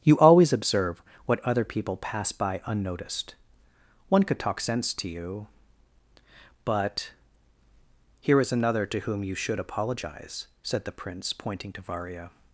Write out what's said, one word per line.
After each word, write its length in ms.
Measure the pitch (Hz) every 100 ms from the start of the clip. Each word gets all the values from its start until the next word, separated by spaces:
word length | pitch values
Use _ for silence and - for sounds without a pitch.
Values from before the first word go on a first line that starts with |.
You 160 | 151 147
always 340 | 156 175 160
observe 500 | 117 - 104 90 82 - - -
what 140 | 120
other 200 | - 120
people 320 | 110 110 107 92
pass 340 | - 107 98
by 300 | - 98 95 -
unnoticed; 680 | 107 95 87 78 - - - _ _ _ _ _ _ -
one 160 | 196
could 160 | 196 151
talk 220 | - 101
sense 320 | - 117 117
to 160 | - 92
you, 380 | 85 87 101 104 _ _ _ _ _ _ - _ - - _
but," 460 | - 107 101 - - - _ _ _ _ _ _ _ _ _ _
"Here 180 | - 139
is 100 | 127
another 360 | 123 117 113 98
to 140 | 107
whom 240 | - 101
you 100 | 98
should 260 | 95 - 101
apologize," 880 | 92 - 110 120 78 - - - - _
said 240 | - 104 -
the 120 | -
prince, 360 | 98 90 -
pointing 400 | - 110 95 104
to 80 | 98
Varia. 480 | 95 87 90 87 85 _ _